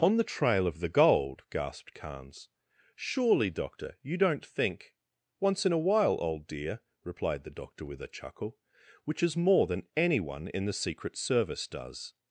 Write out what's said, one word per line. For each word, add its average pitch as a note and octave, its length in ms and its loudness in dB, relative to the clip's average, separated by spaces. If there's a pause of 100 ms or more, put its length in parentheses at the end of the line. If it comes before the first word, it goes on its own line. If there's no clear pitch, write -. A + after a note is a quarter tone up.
"On G#3 160 6
the A3+ 60 2
trail A2 420 2
of D#2+ 140 0
the E2 100 0
gold!" D#2 600 4
gasped - 420 -6
Carnes. C#2 560 -12 (460)
"Surely, F#3+ 560 2
Doctor, D2+ 500 -8
you D3+ 160 -6
don't F3 260 0
think" - 520 -4 (440)
"Once G3 240 0
in F#3 80 4
a E3+ 60 2
while, E3+ 420 2
old D#2+ 280 -4
dear," D2+ 340 -6 (220)
replied D#2+ 400 -4
the - 80 -12
Doctor - 340 -12
with C#2+ 160 -10
a C#2 60 -8
chuckle, - 500 -10 (480)
"which D3+ 160 -4
is E3 160 0
more E3+ 300 4
than F2+ 280 -4
anyone F#2 520 0
in F#2+ 180 -4
the G2+ 80 -2
Secret - 420 -6
Service G2+ 520 -2
does. C2 480 -12 (160)